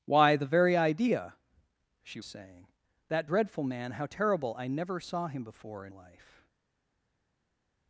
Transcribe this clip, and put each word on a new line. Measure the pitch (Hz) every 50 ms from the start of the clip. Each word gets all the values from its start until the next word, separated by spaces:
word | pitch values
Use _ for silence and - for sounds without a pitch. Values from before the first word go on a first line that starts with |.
| _
"Why, | - 143 147 151 147 151
the | 139 143
very | 135 160 175 180 180 175
idea!" | 170 165 160 156 160 240 247 185 110 87 85 - _ _ _ _ _ _ _ _ _ _ _ _ _
she | _ - - 117 101
saying. | - - 107 98 95 90 87 92 _ _ _ _ _ _ _ _ _
"That | 160 160 160
dreadful | 151 165 208 226 196 - - 143
man! | 131 127 120 123 123 120
How | 104 147
terrible! | 135 - - 208 214 202 170 139 117 104
I | 123 127
never | 127 135 151 175 180 190 175
saw | - - - 170 175
him | 156 131 135 117
before | 110 107 - - 110 107 98 98
in | 98
life." | 98 95 90 90 92 - - - - - _ _ _ _ _ _ _ _ _ _ _ _ _ _ _ _ _ _ _ _ _ _ _ _ _ _ _ _ _